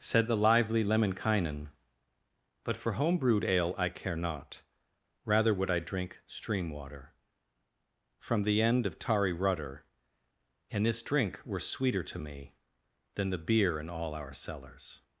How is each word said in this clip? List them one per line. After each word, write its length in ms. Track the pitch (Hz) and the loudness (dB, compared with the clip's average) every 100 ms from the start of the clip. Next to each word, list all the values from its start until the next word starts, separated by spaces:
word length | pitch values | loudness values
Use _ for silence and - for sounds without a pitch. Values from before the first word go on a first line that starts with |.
Said 220 | - 113 | 2 2
the 100 | 113 | 2
lively 480 | 110 107 113 107 113 | 4 6 4 4 2
Lemminkainen, 840 | 104 110 104 92 113 107 80 73 73 _ _ _ _ _ _ _ _ _ | 2 4 2 0 0 2 0 -4 -8 _ _ _ _ _ _ _ _ _
"But 120 | - | -6
for 180 | 110 117 | -4 -2
home 260 | 101 156 180 | 0 0 2
brewed 240 | 127 107 | 2 2
ale 320 | 90 92 87 95 | 2 2 2 0
I 120 | 90 | -2
care 260 | - 95 | -2 -4
not, 480 | 82 85 76 - - _ _ _ _ _ _ | -2 -2 -4 -10 -18 _ _ _ _ _ _
Rather 280 | 110 107 110 | 0 2 4
would 160 | 95 92 | 2 2
I 80 | 87 | 0
drink 440 | 82 95 92 - | 0 -4 -4 -10
stream 460 | - - - 101 85 | -14 -10 -2 -2 -2
water, 420 | 73 69 69 67 _ _ _ _ _ _ _ _ _ _ _ | -6 -10 -12 -16 _ _ _ _ _ _ _ _ _ _ _
From 240 | - 113 | -2 0
the 220 | 101 104 | 2 2
end 240 | 113 123 104 | 4 2 0
of 100 | - | -4
tarry 340 | - 107 98 | 0 2 2
rudder, 540 | 85 98 85 69 71 _ _ _ _ _ _ _ _ _ | 2 0 0 -4 -10 _ _ _ _ _ _ _ _ _
And 120 | 107 | 0
this 200 | 110 113 | 0 0
drink 360 | - 143 101 - | 0 0 0 -4
were 140 | - 95 | -6 -4
sweeter 420 | - - 131 101 | -4 0 0 0
to 160 | 78 87 | -4 -6
me 380 | 76 71 69 _ _ _ _ _ _ | -8 -8 -14 _ _ _ _ _ _
Than 160 | - 98 | -4 -2
the 80 | 90 | -2
beer 420 | 82 113 95 78 | 2 4 4 0
in 120 | 80 | -4
all 240 | 85 82 | -4 -4
our 180 | 76 69 | -4 -8
cellars. 680 | 71 - 73 65 64 - - _ _ | -8 -8 -8 -10 -12 -14 -14 _ _